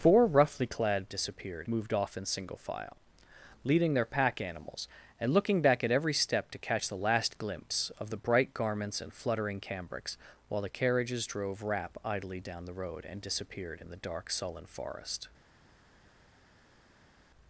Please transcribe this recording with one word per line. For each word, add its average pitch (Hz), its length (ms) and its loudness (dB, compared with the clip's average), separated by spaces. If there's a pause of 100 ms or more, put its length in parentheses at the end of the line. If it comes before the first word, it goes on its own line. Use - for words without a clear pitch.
Four 208 240 10
roughly 147 400 6
clad 101 460 0
disappeared 92 600 -6
moved 110 240 0
off 101 240 0
in 95 80 -6
single 95 320 -6
file, - 400 -8 (680)
leading 160 260 4
their 123 140 2
pack 131 340 0
animals, 85 480 -8 (320)
and 120 140 2
looking 202 260 4
back 131 240 6
at 117 80 2
every 147 220 2
step - 380 0
to 101 60 -12
catch - 300 -2
the 104 80 -6
last 110 420 2
glimpse - 600 -4
of 107 120 -6
the 113 60 -4
bright 120 380 2
garments 104 480 -2
and 87 100 -10
fluttering 107 480 -2
cambrics, 90 560 -8 (320)
while 104 140 -2
the 98 80 -4
carriages 123 560 0
drove 101 380 -6
rap 101 280 -2 (100)
idly 98 380 -4
down 87 260 -10
the 90 60 -10
road 87 380 -6
and 98 100 -8
disappeared 92 640 -8
in 85 60 -14
the 87 80 -12
dark, 87 320 -8
sullen 82 400 -6
forest. - 580 -8 (2250)